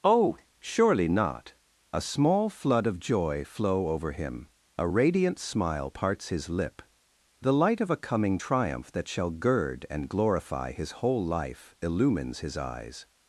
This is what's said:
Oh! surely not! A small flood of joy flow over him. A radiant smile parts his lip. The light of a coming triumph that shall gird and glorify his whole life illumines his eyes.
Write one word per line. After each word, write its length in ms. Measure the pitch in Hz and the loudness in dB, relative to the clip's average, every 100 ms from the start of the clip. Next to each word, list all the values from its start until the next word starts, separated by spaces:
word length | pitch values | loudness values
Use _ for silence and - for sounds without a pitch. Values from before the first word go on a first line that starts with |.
Oh! 340 | 190 233 190 - _ _ | 6 6 4 0 _ _
surely 480 | - - 226 127 82 | -4 4 6 6 4
not! 460 | 95 92 58 - _ _ _ _ | 4 2 -2 -14 _ _ _ _
A 80 | 82 | -4
small 480 | - - 147 196 214 | -2 2 4 4 0
flood 380 | - 143 117 110 | -2 2 2 2
of 120 | 87 | -2
joy 440 | - 107 82 73 | 0 0 2 -2
flow 440 | 69 - 101 95 87 | -6 -2 0 2 0
over 240 | 78 78 | -2 -2
him. 340 | 69 73 60 - _ _ - | -4 -6 -6 -14 _ _ -2
A 100 | |
radiant 540 | 87 98 147 185 180 - | 0 4 4 2 0 -2
smile 520 | - 113 85 76 69 | -4 -2 0 -2 -6
parts 380 | - 98 101 - | -4 -4 -4 -4
his 220 | 87 80 | -6 -4
lip. 320 | 87 76 - - _ _ _ _ _ | -4 -4 -8 -20 _ _ _ _ _
The 120 | 131 | 0
light 280 | 139 175 233 | 2 2 0
of 80 | 196 | -2
a 60 | 160 | -4
coming 440 | - 113 104 90 | -2 0 2 0
triumph 540 | - 127 98 62 - | 0 0 0 -4 -6
that 160 | - 82 | -8 -6
shall 240 | - 87 | -4 -4
gird 540 | 82 117 127 71 65 - | 0 0 2 0 -6 -8
and 200 | 76 69 | -8 -4
glorify 600 | 95 110 87 - 67 64 | 0 2 0 -2 -6 -6
his 200 | - 78 | -6 -8
whole 320 | - 120 127 | -4 -2 0
life 500 | 85 85 69 - - _ | -2 -2 -4 -10 -20 _
illumines 580 | 85 87 139 92 64 60 | -4 2 2 2 -4 -6
his 180 | 78 71 | -8 -6
eyes. 500 | 65 60 57 - - _ | -8 -8 -12 -16 -20 _